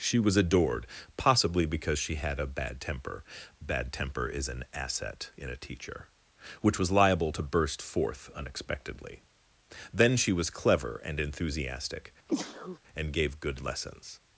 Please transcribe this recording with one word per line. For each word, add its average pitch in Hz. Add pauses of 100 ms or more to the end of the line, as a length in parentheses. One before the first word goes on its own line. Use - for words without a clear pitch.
She -
was 104
adored, 82 (280)
possibly 87
because 78
she -
had 71
a 71
bad 65
temper 64 (360)
(bad 65
temper 65
is 69
an 62 (100)
asset -
in 67
a 62
teacher), - (540)
which -
was 90
liable 95
to 76
burst 78
forth -
unexpectedly; - (720)
then 120
she 104
was 85
clever 69
and 76
enthusiastic, 71 (800)
and 78
gave 73
good 69
lessons. - (180)